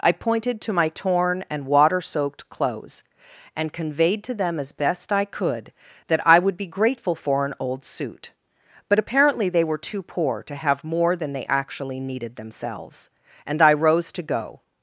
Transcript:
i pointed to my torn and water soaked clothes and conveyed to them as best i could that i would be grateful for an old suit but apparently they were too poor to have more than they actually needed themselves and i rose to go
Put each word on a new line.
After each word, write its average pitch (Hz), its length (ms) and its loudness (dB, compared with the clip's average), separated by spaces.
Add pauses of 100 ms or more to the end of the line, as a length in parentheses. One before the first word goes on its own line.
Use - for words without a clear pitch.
i 175 100 4
pointed 226 500 -2
to 214 120 -4
my 170 160 2
torn 180 600 0
and 147 160 -6
water 151 360 4
soaked - 480 -4
clothes - 540 -4 (520)
and 156 160 -4
conveyed 165 540 0
to 247 80 -6
them 175 260 -2
as 139 120 -6
best 156 400 -2
i 202 140 2
could 131 460 -4 (360)
that - 200 0
i 165 120 10
would 180 180 2
be 185 100 -8
grateful 196 480 0
for 139 300 0
an 143 140 -4
old 135 260 -4
suit - 480 -8 (540)
but 202 120 4
apparently 240 500 2
they 170 160 2
were 156 120 -2
too 190 240 -6
poor 131 420 -4
to 143 120 -10
have 139 300 0
more 170 320 0
than 147 160 -4
they 135 140 -6
actually 135 520 -4
needed 127 380 -6
themselves 110 720 -10 (360)
and 151 160 -2
i 156 120 8
rose 160 400 2
to 170 100 -6
go 120 380 -6 (220)